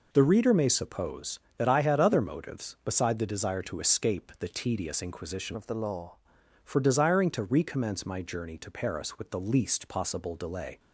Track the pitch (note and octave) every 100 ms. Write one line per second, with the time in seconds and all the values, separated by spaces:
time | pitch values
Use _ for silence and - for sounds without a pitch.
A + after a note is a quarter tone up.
0 | _ C#3+ C#3 G#3 B3 G3 C3 - F#2 -
1 | E2+ C2+ - - _ - A#2+ C#3 D3 C#3+
2 | F3+ F3 E2+ D2 - - - - - -
3 | A#2 A2 G#2 G#2 G#2+ F#2+ - E2+ E2+ -
4 | A#2 F#2+ - - - - B2+ A2 D#2+ -
5 | F2+ - E2 F#2 - A2 - A2+ G#2+ F#2
6 | F#2 - _ _ _ _ - C#3+ C3+ B2+
7 | D#3 F#3 F#3 - F#2+ C#3 D#3 C#3 A2+ G2+
8 | F#2+ F#2 F2 F2 E2 D#2+ - - A#2+ D#2
9 | - - - F#2 F#2+ C3 A2 - - F#2
10 | F2+ F#2 F2 E2 E2+ F#2 C#2 - _